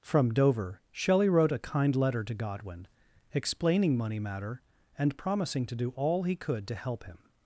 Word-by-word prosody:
From 135 -8 +3
Dover 110 -9 +2
Shelley 190 +2 +4
wrote 165 -3 +5
a 150 - -1
kind 140 -2 +1
letter 130 -4 +1
to 115 - -6
Godwin, 100 -5 -8 0.5
explaining 170 -4 +2
money 110 -2 -3
matter, 105 +4 -7 0.4
and 145 0 +1
promising 185 -8 -2
to 120 - -7
do 120 +1 -3
all 160 +7 0
he 180 +1 0
could 110 - -5
to 120 - -5
help 120 -2 -7
him. 90 -3 -17
130 Hz, 175 wpm, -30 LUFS, 110-155 Hz, 0.5 s, wrote